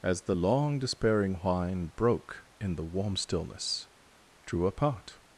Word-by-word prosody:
As 90 0 +1
the 95 - +1
long, 135 +11 +3
despairing 110 -6 +2
whine 90 -1 -1
broke 115 +7 0 0.2
in 90 -5 -3
the 80 - -5
warm 95 +3 -3
stillness, 95 - -2 0.6
drew 85 +1 +1
apart. 125 +3 -1
95 Hz, 135 wpm, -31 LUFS, 90-115 Hz, 0.6 s, long